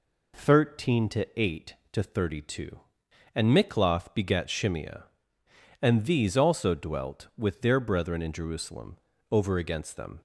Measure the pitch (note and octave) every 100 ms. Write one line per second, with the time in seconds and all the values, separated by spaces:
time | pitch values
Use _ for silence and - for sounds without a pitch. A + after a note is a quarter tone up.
0 | _ _ _ - - D3 D3+ - - A#2+
1 | G#2+ A2 - - G#2 D#2 - - _ -
2 | G2 - E2+ D2+ C#2+ - D#2 - _ _
3 | _ _ _ - A2+ D#3 - - F#2 E2+
4 | - - F#2 F#2 - - G#2+ E2 - -
5 | - _ _ _ _ _ - _ B2+ A#2
6 | A2 E3 G#2 C3 D#3 D#3+ G2 D#2+ D#2+ D2
7 | C2+ - - - G#2+ - A#2+ C3 A2+ F2+
8 | E2+ E2+ E2 D#2+ E2 D#2+ - - G#1+ -
9 | _ _ _ A2 G2 F2+ E2 D#2+ - -
10 | G1+ C2+